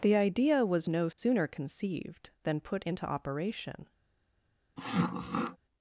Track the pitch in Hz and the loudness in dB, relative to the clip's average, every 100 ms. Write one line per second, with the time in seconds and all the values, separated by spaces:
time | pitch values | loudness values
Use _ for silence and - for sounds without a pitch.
0 | 208 208 202 196 285 285 214 175 165 165 | 6 6 4 4 4 4 4 2 2 0
1 | 170 - 233 247 156 - 139 - 196 170 | 0 0 2 2 0 -2 -6 -4 -6 -4
2 | - - - _ - 151 - 196 - 180 | -8 -14 -20 _ -2 -2 -2 -6 -4 -6
3 | 165 143 139 143 190 - - - - _ | -4 -6 -4 -4 -4 -4 -10 -12 -16 _
4 | _ _ _ _ _ _ _ - - - | _ _ _ _ _ _ _ -12 -2 0
5 | - - - - - - _ _ | 0 -2 -6 -4 -4 -8 _ _